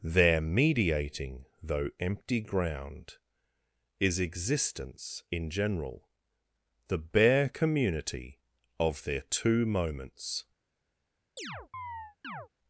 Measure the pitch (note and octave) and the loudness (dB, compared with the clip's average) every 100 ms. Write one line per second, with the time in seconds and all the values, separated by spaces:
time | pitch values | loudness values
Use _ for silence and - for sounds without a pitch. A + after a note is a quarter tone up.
0 | E2 F2 E2+ E2 D#2+ F#2 D#3 C3 F2+ D2+ | 2 6 8 6 4 2 4 4 2 2
1 | C#2+ - C2+ B1+ B1+ _ D#2+ D2 C#2+ - | 0 -6 -8 -8 -16 _ -4 -2 -2 -2
2 | F2+ G2+ - A#2+ G#2+ F#2+ F2 C#2+ C#2 C#2 | -2 -2 -2 -4 0 0 0 -2 -8 -12
3 | - - _ _ _ _ _ _ _ _ | -16 -20 _ _ _ _ _ _ _ _
4 | G2 F2+ F2 E2+ F#2 C#3+ - - C2 - | 2 2 -2 -4 -2 0 -2 -4 -10 -10
5 | - - _ E2+ D#2+ F#2 G#2 F#2 C2+ A#1 | -14 -14 _ -4 -2 -2 0 -2 -4 -10
6 | _ _ _ _ _ _ _ _ - F2 | _ _ _ _ _ _ _ _ -4 -4
7 | D#2+ G#2 A2+ C3+ C#3 - D#3+ D3+ A2+ D#2+ | 2 6 6 6 0 0 0 2 2 0
8 | - C2+ B1+ - _ _ _ _ E2 D2 | -4 -8 -12 -20 _ _ _ _ 0 0
9 | - C#2 - - A#2 A#2 A2+ G2+ E2 C#2+ | -4 -4 -4 0 2 2 2 0 0 -4
10 | C2 - - - - _ _ _ _ _ | -10 -14 -10 -10 -12 _ _ _ _ _
11 | _ _ _ - - - - C6 B5 A5+ | _ _ _ -14 -12 -12 -12 -12 -10 -12
12 | A5 G#5 C6+ A#5 C#5 _ | -14 _ -14 -12 -14 _